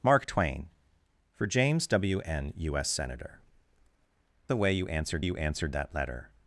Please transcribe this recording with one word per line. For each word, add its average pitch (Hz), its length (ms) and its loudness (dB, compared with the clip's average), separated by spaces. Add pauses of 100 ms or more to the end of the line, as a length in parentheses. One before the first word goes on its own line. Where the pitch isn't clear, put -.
Mark 135 220 6
Twain, 73 440 0 (680)
'For - 100 -2
James 139 400 2
W. 98 360 2
N, 73 340 -4
U. 78 200 -4
S. 69 140 0
Senator.' - 520 -6 (1080)
"The 131 80 2
way 98 160 4
you 92 160 0
answered 78 340 -2
you 87 160 0
answered 76 360 -2
that 69 220 -6
letter. 62 380 -6 (140)